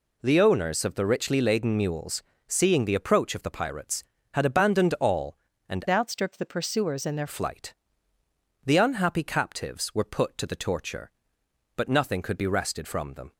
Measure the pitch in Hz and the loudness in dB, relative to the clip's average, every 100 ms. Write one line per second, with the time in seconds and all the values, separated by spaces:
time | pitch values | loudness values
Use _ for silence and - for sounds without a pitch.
0 | _ _ 120 156 214 143 82 78 101 - | _ _ 2 6 6 4 0 -2 -2 0
1 | 98 127 - 139 117 113 113 107 98 80 | 0 0 2 2 4 2 2 2 0 -2
2 | 92 - _ _ _ - 185 165 104 98 | -6 -10 _ _ _ 0 4 4 2 0
3 | - 208 123 107 - - 82 71 - - | 2 2 2 -6 -8 -6 -6 -6 -8 -8
4 | - _ _ - 139 156 202 196 180 - | -10 _ _ -2 2 4 4 4 2 2
5 | 117 85 71 _ _ _ _ 95 - 190 | 0 0 -4 _ _ _ _ -4 0 0
6 | 240 - 190 _ 175 180 160 220 190 139 | 0 -4 -6 _ -8 -6 -4 -2 -2 -2
7 | 156 147 147 - 73 - - _ _ _ | -4 -6 -6 -4 -6 -6 -20 _ _ _
8 | _ _ _ _ _ _ 131 156 240 240 | _ _ _ _ _ _ 2 4 4 2
9 | 175 - 151 156 117 - 73 62 - 107 | 0 0 -2 -2 -2 -6 -10 -6 -4 -2
10 | 104 - 127 - 95 90 - 85 - - | -2 -2 -2 -2 -8 -4 -4 -4 -6 -12
11 | - _ _ _ _ _ _ - 120 139 | -14 _ _ _ _ _ _ -8 0 0
12 | 139 92 - 92 98 98 - - 76 90 | 2 -4 -2 -2 0 0 -2 -8 -6 -8
13 | 73 69 67 | -8 -12 -16